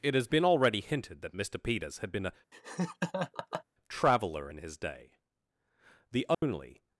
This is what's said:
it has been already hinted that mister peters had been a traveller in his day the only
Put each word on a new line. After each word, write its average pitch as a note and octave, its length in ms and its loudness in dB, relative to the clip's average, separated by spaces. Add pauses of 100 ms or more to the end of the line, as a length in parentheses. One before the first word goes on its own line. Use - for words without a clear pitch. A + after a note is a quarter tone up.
it C#3+ 120 2
has B2+ 120 4
been D#3 200 4
already C3 340 6
hinted F#2+ 440 -4
that E2 120 -10
mister G2 240 -4
peters F2+ 400 -4
had F#2+ 140 -8
been F#2+ 160 -4
a F2 60 -2 (1600)
traveller F2 600 2
in D2+ 100 -12
his D#2 200 -10
day C2 380 -8 (960)
the B2 180 -2
only F2 540 -2 (160)